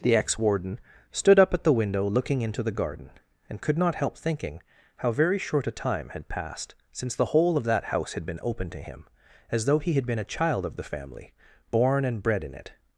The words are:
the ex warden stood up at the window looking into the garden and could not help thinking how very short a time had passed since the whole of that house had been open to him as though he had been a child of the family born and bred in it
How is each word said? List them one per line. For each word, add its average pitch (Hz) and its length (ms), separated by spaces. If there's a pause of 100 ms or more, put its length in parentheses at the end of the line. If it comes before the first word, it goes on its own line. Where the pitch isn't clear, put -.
the 117 140
ex - 240
warden 98 420 (320)
stood 196 260
up 190 160
at 175 100
the 143 120
window 101 320
looking 127 320
into 113 240
the 107 80
garden 78 380 (400)
and 104 100
could 151 180
not 175 220
help 139 160
thinking 87 460 (360)
how 120 140
very 165 260
short 139 300
a 113 80
time 82 360
had - 180
passed - 480 (160)
since - 240
the - 180
whole 165 220
of 127 80
that 113 220
house - 260
had 85 120
been 82 160
open 101 300
to 71 120
him - 260 (420)
as 113 140
though 143 160
he 165 140
had 135 120
been 117 140
a - 140
child 131 300
of 85 120
the - 120
family 69 440 (400)
born 131 320
and 117 180
bred 101 220
in 67 100
it - 200 (240)